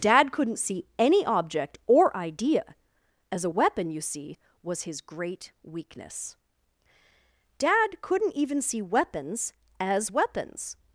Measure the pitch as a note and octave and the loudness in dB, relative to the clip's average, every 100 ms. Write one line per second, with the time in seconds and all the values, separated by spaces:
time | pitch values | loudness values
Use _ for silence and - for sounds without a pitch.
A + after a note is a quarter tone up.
0 | G#3 B3 C#4+ - A#3+ - - F#3 - - | 8 6 6 0 -2 -2 -4 -6 -8 0
1 | B3 G4+ - G3+ E3 D#3 C#3 - - C4+ | 4 4 4 0 0 -4 -6 -10 4 6
2 | C#4 F#3+ E3 D#3+ B3 D4 - - _ _ | 6 2 -8 -4 0 0 -2 -20 _ _
3 | _ _ _ F#3 F3 E3+ F4+ - E3+ D#3 | _ _ _ -4 -2 2 2 2 -4 -4
4 | - D3+ C#3+ - _ _ E3+ E3+ F3 D3+ | -8 -8 -12 -16 _ _ -8 -8 -8 -10
5 | - D#3 F3 F#3 - _ - E3 - - | -12 -8 -8 -8 -14 _ -14 -12 -12 -18
6 | - - - - _ _ _ _ _ _ | -14 -12 -12 -16 _ _ _ _ _ _
7 | _ _ _ _ _ _ D4 A4 A4 F#4+ | _ _ _ _ _ _ 2 2 2 -2
8 | - F#4+ G#4 C#4+ C#4 C#4+ - A3+ F#3 A#3 | -2 0 0 0 -2 -2 -2 -6 0 0
9 | E4+ E3 C#3 A3 - _ _ _ F#3+ G3 | 0 -6 -6 -6 -8 _ _ _ 0 0
10 | G#3+ A3+ A4+ - - - - - _ | 0 -2 -2 -4 -10 -12 -14 -14 _